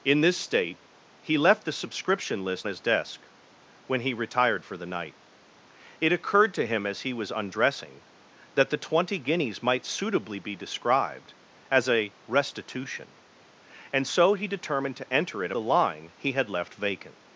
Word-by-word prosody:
In 140 +2 +5
this 175 +3 +5
state 460 +1 -1 0.4
he 155 -2 +1
left 175 +8 +6
the 155 - -3
subscription 185 - -2
list 95 -1 -4
his - - -5
desk, - - 0 0.6
when 130 -2 -1
he 135 +1 0
retired 120 +1 +1
for - - -9
the 90 -1 -10
night. 85 -2 -7 0.8
It 160 +1 +4
occurred 205 +4 +5
to - - 0
him 110 -3 -1
as 100 0 -4
he 130 -1 -3
was 110 -4 -5
undressing, 100 -4 -1 0.5
that 135 - +5
the 150 - 0
twenty 175 +6 0
guineas 145 - -1
might 125 +1 +1
suitably 195 - -2
be 100 0 -7
described - - -1 0.4
as 130 -2 +4
a" 110 -4 +2
restitution," 135 0 -3 0.8
and 135 0 +3
so 180 +7 +5
he 210 +1 -3
determined 140 -9 -3
to - - -12
enter 145 +7 +1
it - - -3
the 110 - -3
line 80 - +2
he 135 -2 -1
had 135 -4 +1
left 90 -3 -5
vacant. 100 -3 -5
130 Hz, 165 wpm, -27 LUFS, 105-160 Hz, 0.8 s, left